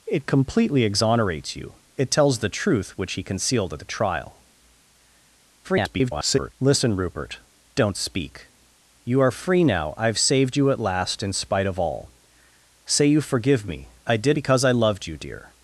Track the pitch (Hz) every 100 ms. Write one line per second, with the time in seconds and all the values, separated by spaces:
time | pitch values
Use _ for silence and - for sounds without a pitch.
0 | - 175 - 139 131 - 233 143 110 101
1 | 110 117 104 78 - - - - _ -
2 | 131 - 143 117 104 - - 123 90 -
3 | 92 - 92 95 - 123 92 73 - -
4 | 104 80 52 - _ _ _ _ _ _
5 | _ _ _ _ _ _ - 139 95 95
6 | 127 73 - - 60 _ 131 135 127 95
7 | 90 76 67 - _ _ _ - 107 92
8 | - 98 73 - - _ _ _ _ _
9 | - 131 131 - - 180 160 92 76 -
10 | 113 107 - 135 135 143 139 117 107 92
11 | 92 - 101 95 - 98 98 90 82 60
12 | - _ _ _ _ _ _ _ - -
13 | 147 151 - 127 120 135 104 73 67 -
14 | - 113 127 156 139 131 131 123 110 98
15 | - 78 71 53 - _